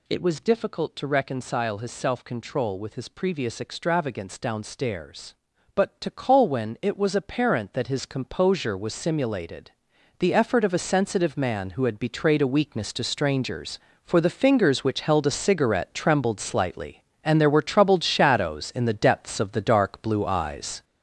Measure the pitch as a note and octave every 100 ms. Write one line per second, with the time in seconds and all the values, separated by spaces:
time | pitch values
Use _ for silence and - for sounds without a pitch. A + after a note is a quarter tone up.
0 | _ - F3 D3+ - A3+ G#3+ - D3+ -
1 | C#3 C#3+ - C3+ - C3 A#2 G#2 A#2+ -
2 | C#3 B2 - A#2+ - D3+ A2+ F#2+ G#2+ -
3 | - - F#3+ D3+ A#2 - A#2+ - F3 E3+
4 | D3 G#2+ F#2+ - B2+ A2 G#2 - B2+ F#2
5 | C#2+ - - _ _ _ _ - C#4+ _
6 | - - - C4+ G#3 C3 A2 A#2 G3+ F#3+
7 | G3 G3 - - A#3+ D3 G2+ C3 B2 C3
8 | - C3+ B2+ - F#3 F3+ A#2+ F#2+ G#2+ -
9 | F3 D#3 A#2+ G2+ E2+ D#2 - _ _ _
10 | _ _ F3+ F#3+ A3+ B3 G#3 F3 - F#3+
11 | G3 G3 E3+ C#3+ C3 G#2 F#2+ F2+ B2+ G#2
12 | B2+ - D#3+ D3+ C#3 C#3 C#3+ A2+ G2+ -
13 | A#2 - C#3+ C3+ A#2+ D#2+ C#2+ - _ _
14 | - F3 E3+ - C4+ C4+ F3 C3 C3+ -
15 | - D3+ C#3+ - - F3+ B2+ F#2+ - -
16 | E3 D3 A#2+ G2+ - A#2 F#2 - D2+ -
17 | _ _ D#3 D#3 D3+ D3+ - - F#3+ F#3
18 | - - D#3+ A#2 E2+ D2+ - B2+ A#2 G#2+
19 | C#3 - - - G2+ G#2+ G2+ A2 G2 -
20 | A2+ G#2 F#2 F#2 D2+ C#2+ - - _ _